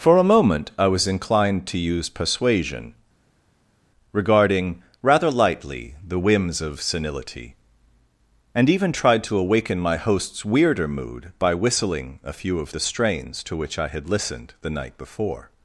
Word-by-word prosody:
For 165 +2 +7
a 185 +2 +6
moment 225 0 +4
I 95 - +5
was 95 -1 +3
inclined 100 -1 0
to 90 - -4
use 85 -1 -2
persuasion, 85 - -1 1.2
regarding 100 -4 +3 0.2
rather - - +5
lightly 70 0 -1
the 90 0 -4
whims 95 -4 +2
of 75 -3 -8
senility; 75 -6 -5 1.0
and 125 +4 +4
even 190 +1 +3
tried 115 -7 +3
to 110 -3 -1
awaken 105 0 +1
my 85 -1 0
host's 95 +1 -2
weirder 135 - +2
mood 65 +2 -9
by 90 -2 +2
whistling 95 - -1
a - - -9
few 90 -2 -4
of - - -8
the - - -8
strains - - -2
to - - -8
which 75 -2 -6
I - - -3
had - - -10
listened - - -4
the 80 - -6
night 70 -5 -8
before. - - -8
90 Hz, 155 wpm, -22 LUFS, 80-110 Hz, 1.2 s, For